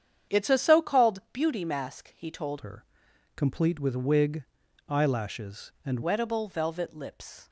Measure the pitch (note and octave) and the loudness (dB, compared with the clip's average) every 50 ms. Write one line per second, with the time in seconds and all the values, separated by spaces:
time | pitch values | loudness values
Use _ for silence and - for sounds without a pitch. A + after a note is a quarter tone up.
0 | _ _ _ _ _ _ G3 G#3 G3+ - C4+ B3+ - - D#4 E4 E4 - C#4+ C4 | _ _ _ _ _ _ 0 0 4 4 2 4 8 6 6 6 6 4 4 6
1 | A#3+ A3+ G3 F#3+ _ _ _ B3 D4+ D#4+ C4 G#3 E3+ E3 D3 C#3 C3 C3+ - - | 6 4 2 -2 _ _ _ -2 -2 0 0 -2 -2 -2 -2 -2 -4 -6 -10 -16
2 | - - _ _ - D#3+ D#3 - E3 C#3+ D3 C#3+ - G2+ G2 - _ _ _ _ | -20 -20 _ _ -10 -10 -8 -6 -6 -6 -6 -6 -8 -12 -12 -14 _ _ _ _
3 | _ _ _ _ _ _ _ - D3 C3+ - - E3 E3 E3 D3+ C#3 C3+ A#2+ B2+ | _ _ _ _ _ _ _ 0 0 0 2 2 0 0 0 0 -4 -4 -2 -2
4 | B2+ C3+ D3+ D3+ D3 D3 D3 D#3 C3+ _ _ _ _ _ _ _ _ - C#3+ C#3+ | 0 2 4 4 4 2 0 -8 -12 _ _ _ _ _ _ _ _ -4 0 2
5 | D3+ C#3+ B2+ A2+ G#2+ G2+ - - G#2+ G2 G2 - - - _ _ _ C#3 B2+ A#2 | 2 2 2 0 -4 -6 -8 -10 -10 -10 -12 -14 -16 -18 _ _ _ -4 -4 -2
6 | C3 E3 G3 A3 A#3 A3 A3+ A3 A3 G3 - E3+ D#3 E3 D#3+ F3 E3+ - - D#3 | -2 -2 -2 -2 -2 -2 -2 -4 -4 -4 -4 -2 -2 -2 -2 -4 -8 -8 -8 -12
7 | C#3+ A2+ _ _ - - - - - _ | -12 -12 _ _ -20 -18 -18 -20 -20 _